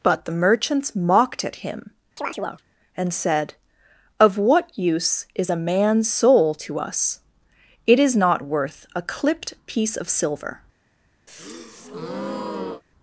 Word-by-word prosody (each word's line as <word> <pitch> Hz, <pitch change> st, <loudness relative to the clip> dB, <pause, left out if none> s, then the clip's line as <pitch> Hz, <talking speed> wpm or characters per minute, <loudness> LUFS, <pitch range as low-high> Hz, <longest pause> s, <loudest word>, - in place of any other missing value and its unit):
But 160 Hz, 0 st, +2 dB
the -, -, -6 dB
merchants 225 Hz, -, +1 dB
mocked 195 Hz, +7 st, +2 dB
at -, -, -7 dB
him, -, -, -10 dB, 1.0 s
and 180 Hz, -1 st, -3 dB
said, 155 Hz, -5 st, -1 dB, 0.6 s
'Of 215 Hz, -2 st, +7 dB
what 325 Hz, +12 st, +2 dB
use 170 Hz, -3 st, 0 dB
is 185 Hz, -1 st, -2 dB
a 165 Hz, -1 st, -2 dB
man's 210 Hz, +5 st, +2 dB
soul 230 Hz, -11 st, +5 dB
to -, -, -8 dB
us? -, -, -1 dB, 0.7 s
It 235 Hz, +3 st, +8 dB
is 280 Hz, -3 st, +4 dB
not 180 Hz, -7 st, +3 dB
worth 145 Hz, 0 st, -5 dB
a 175 Hz, -, -4 dB
clipped 305 Hz, -, -3 dB
piece 220 Hz, -2 st, -2 dB
of 175 Hz, -, -8 dB
silver. 145 Hz, -2 st, -2 dB
190 Hz, 120 wpm, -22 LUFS, 170-230 Hz, 1.0 s, It